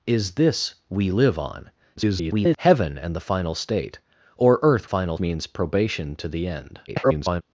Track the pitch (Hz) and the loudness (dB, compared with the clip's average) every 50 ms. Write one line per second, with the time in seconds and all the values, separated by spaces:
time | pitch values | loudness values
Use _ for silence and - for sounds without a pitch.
0 | _ - 117 113 104 92 90 135 156 160 120 - - - - _ _ _ 92 101 | _ 0 0 0 0 -4 0 2 2 2 2 0 -6 -8 -10 _ _ _ -2 0
1 | 101 92 92 107 135 131 82 78 71 67 - - - - _ _ _ _ _ - | 0 2 2 4 2 2 2 0 -6 -8 -10 -14 -16 -18 _ _ _ _ _ -2
2 | 107 107 98 87 82 80 107 107 101 175 151 - - 175 180 127 92 76 71 69 | 0 0 0 0 -2 -2 -2 2 2 2 0 4 4 4 4 4 2 -4 -4 -8
3 | 73 87 82 82 - - 98 92 90 82 80 - - - 113 98 71 - - - | -8 -6 -6 -8 -4 -2 -2 -2 -2 -4 -4 -6 -6 -4 -4 -4 -4 -6 -12 -20
4 | _ _ _ _ _ _ _ - 123 123 123 - - 156 135 107 - - - 95 | _ _ _ _ _ _ _ 4 4 6 6 6 4 4 4 2 0 -2 -2 -2
5 | 92 85 82 87 92 85 85 78 - - _ - 92 78 87 98 107 110 - - | -2 -2 -2 -2 -2 -2 -2 -4 -8 -10 _ -4 -4 0 0 0 0 0 -2 -6
6 | 80 73 73 - - 82 78 82 87 90 85 69 64 - - - _ - - - | -6 -8 -8 -10 -10 -8 -6 -4 -4 -4 -6 -8 -10 -14 -20 -20 _ -8 -8 0
7 | - - 85 76 - 90 87 87 _ _ _ | 0 0 0 0 -2 -2 -2 -2 _ _ _